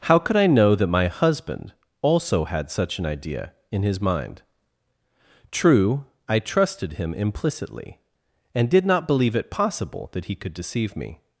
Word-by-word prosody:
How 165 +1 +6
could 190 +6 -2
I 200 -2 +6
know 105 - +7
that 100 -1 +1
my 90 +1 +2
husband 160 - -2 0.3
also 160 - +2
had 75 -3 -5
such - - -3
an - - -3
idea 75 -2 -7 0.2
in 100 - -2
his 100 -1 -1
mind.' 90 -6 -3 1.1
True, 125 +9 +4 0.2
I 110 0 +2
trusted 195 - -1
him 85 -3 -5
implicitly, 105 +3 -5 0.5
and 120 -1 +1
did 185 +5 +5
not 180 -4 +2
believe 125 -5 +2
it 115 - -2
possible - - -3
that 90 - -7
he 100 - -6
could 95 -2 -10
deceive 100 +5 -5
me. - - -10
110 Hz, 165 wpm, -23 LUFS, -, 1.1 s, know